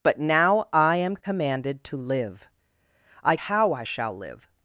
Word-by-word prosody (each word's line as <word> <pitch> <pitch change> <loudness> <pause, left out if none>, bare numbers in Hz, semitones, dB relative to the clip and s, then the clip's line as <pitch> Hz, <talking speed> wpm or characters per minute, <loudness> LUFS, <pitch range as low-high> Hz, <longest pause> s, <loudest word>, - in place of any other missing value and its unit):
But - - +3
now 165 +8 +4
I 160 +2 +5
am 180 +2 -2
commanded 140 -9 -4
to 145 - -7
live. 125 -7 -5 0.7
I - - +4
how 205 +4 +1
I 120 -6 -8
shall 110 - -5
live." - - -15
155 Hz, 155 wpm, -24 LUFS, 135-180 Hz, 0.7 s, I